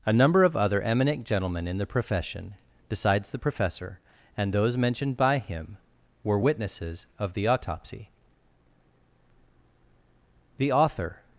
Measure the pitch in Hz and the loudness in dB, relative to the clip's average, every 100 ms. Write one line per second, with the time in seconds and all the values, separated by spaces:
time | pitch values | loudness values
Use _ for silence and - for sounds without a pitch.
0 | - 113 139 185 185 160 104 98 107 117 | 4 6 6 6 4 4 2 2 2 2
1 | 135 147 113 104 92 87 85 92 101 127 | 2 -2 -2 0 0 -2 -2 -4 -2 -4
2 | - 92 - 92 92 101 _ _ _ 104 | -2 -4 -4 -10 -12 -16 _ _ _ -2
3 | 104 101 101 123 151 - 92 - 92 92 | 2 2 0 -4 -4 -2 -4 -4 -12 -14
4 | _ _ _ - 101 101 113 123 123 123 | _ _ _ -4 0 2 2 2 0 0
5 | 139 127 131 139 104 82 80 104 _ _ | -4 0 2 2 -4 -8 -10 -16 _ _
6 | _ _ 107 101 127 156 98 - 85 82 | _ _ 0 2 2 0 -6 -6 -8 -8
7 | - _ 101 92 104 127 - 80 - - | -14 _ -6 -2 0 0 -2 -8 -10 -14
8 | 107 _ _ _ _ _ _ _ _ _ | -18 _ _ _ _ _ _ _ _ _
9 | _ _ _ _ _ _ _ _ _ _ | _ _ _ _ _ _ _ _ _ _
10 | _ _ _ _ _ - 139 131 156 - | _ _ _ _ _ -2 2 4 4 2
11 | 82 - _ | -6 -8 _